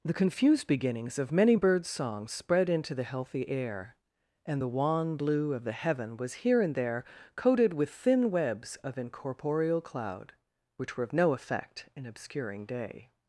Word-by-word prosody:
The 170 0 -2
confused 260 - +4
beginnings 125 -3 -1
of 140 0 -3
many 210 +8 +7
birds' 185 -5 +4
songs 115 -6 -5
spread 180 +1 +2
into 160 -2 0
the 130 -2 -3
healthy 130 +1 -6
air, 115 -5 -5 0.5
and 145 -3 -3
the 130 - -2
wan 160 +6 0
blue 150 0 0
of 125 -3 -6
the 115 -1 -5
heaven 120 -9 -2
was 125 - -7
here 245 -1 +5
and 165 -9 0
there 120 -1 -2 0.3
coated 245 -4 +5
with 150 -2 -1
thin 255 -2 +3
webs 150 - -2
of 135 -2 -7
incorporeal 150 +6 -2
cloud 110 - -9 0.4
which 130 - -8
were 125 - -1
of 120 - -16
no 170 -1 +5
effect 125 - -6
in 135 -3 -12
obscuring 110 -3 -8
day. 120 -1 -9
140 Hz, 170 wpm, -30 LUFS, 120-165 Hz, 0.5 s, many